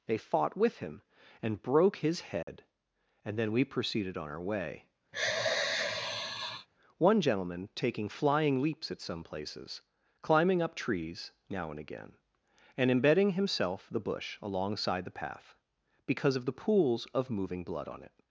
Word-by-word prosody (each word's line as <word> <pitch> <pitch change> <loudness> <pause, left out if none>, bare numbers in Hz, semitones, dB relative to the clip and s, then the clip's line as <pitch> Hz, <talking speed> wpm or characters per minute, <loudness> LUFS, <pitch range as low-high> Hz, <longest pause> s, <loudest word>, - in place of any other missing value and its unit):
They 110 - 0
fought 110 - 0
with 230 +3 +3
him, 75 0 -10 0.4
and 110 -3 -3
broke 160 +10 +5
his 160 +3 0
head, 80 - -8 0.6
and 105 0 -6
then 110 -2 0
we 120 +4 +4
proceeded 110 -8 -2
on 75 - -7
our 75 +4 -8
way, 105 +4 -5 2.1
one 200 +6 +7
gentleman 95 - -1
taking 115 -6 -2
flying 145 0 +3
leaps 155 +1 -2
at - - -8
some 85 -2 -7
places, 75 -2 -10 0.4
climbing 170 +3 +5
up 165 - -3
trees 85 -1 -4 0.2
now 90 -6 -5
and 75 - -10
again, 75 - -13 0.6
and 125 -1 +4
embedding 150 +11 +6
himself 190 - 0
the - - -2
bush - - -5
alongside 100 0 -2
the - - -10
path - - -10 0.5
"because 135 -2 +2
of 125 - -5
the 135 - -1
pools 130 - +3
of 130 0 0
moving 95 -5 -4
blood - - -6
on - - -12
it." - - -22
120 Hz, 150 wpm, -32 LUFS, 95-155 Hz, 2.1 s, one